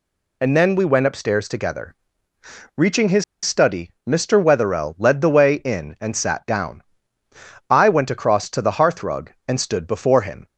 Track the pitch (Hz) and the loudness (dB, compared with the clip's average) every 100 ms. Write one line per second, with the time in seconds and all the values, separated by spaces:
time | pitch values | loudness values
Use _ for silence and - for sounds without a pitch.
0 | _ _ _ _ 131 147 180 190 185 131 | _ _ _ _ 0 2 2 0 2 2
1 | 131 - 113 104 101 107 95 71 55 _ | 0 -2 -2 -2 -2 -6 -6 -8 -14 _
2 | _ _ _ _ - - - - 190 - | _ _ _ _ -20 -20 -16 -2 0 2
3 | 214 202 - _ - - 139 92 85 _ | 0 0 -2 _ -6 0 0 0 -12 _
4 | - 156 - 214 160 139 104 85 76 82 | -4 -4 2 2 4 2 2 -2 -4 0
5 | 113 139 165 147 143 143 131 98 73 - | 0 2 2 4 4 2 -4 -6 -6 -10
6 | 107 110 101 82 - 107 80 57 _ _ | -8 -6 -4 -6 -4 -6 -6 -12 _ _
7 | _ _ _ - - - _ 131 208 156 | _ _ _ -20 -20 -20 _ 4 4 2
8 | 131 120 120 104 - - 107 - 160 170 | -2 -4 0 0 -2 -4 -4 0 0 0
9 | 92 69 78 _ - 127 - 101 82 107 | -8 -8 -10 _ -6 -6 -4 -6 -6 -4
10 | 131 127 92 64 - | 2 2 0 -14 -20